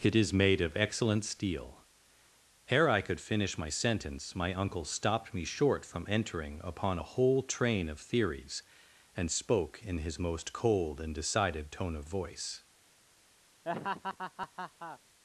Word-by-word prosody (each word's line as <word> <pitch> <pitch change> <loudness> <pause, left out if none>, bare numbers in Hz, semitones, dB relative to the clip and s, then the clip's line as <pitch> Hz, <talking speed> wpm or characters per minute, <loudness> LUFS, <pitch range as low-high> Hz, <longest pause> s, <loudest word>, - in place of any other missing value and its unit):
It 105 - +5
is 105 -4 +6
made 95 -1 +6
of 85 -2 0
excellent 105 0 +3
steel" 100 -5 -4 0.8
Ere - - +7
I - - +6
could - - -4
finish 105 -3 0
my 80 - -4
sentence, 75 - -1
my 90 0 -1
uncle 95 -2 -2
stopped 110 +8 0
me 90 -4 -5
short - - +2
from 90 -1 -8
entering 85 -9 -2
upon 90 +1 -2
a 80 - -4
whole 130 - +4
train 110 -10 +1
of 75 0 -9
theories, 100 - -1 0.5
and - - -1
spoke - - +1
in 85 -2 -4
his 80 -1 -5
most 85 -2 -4
cold 85 - +1
and 80 -1 -6
decided 80 -2 0
tone 85 -4 -4
of 75 -1 -10
voice. 95 +1 -5
90 Hz, 140 wpm, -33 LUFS, 80-105 Hz, 0.8 s, Ere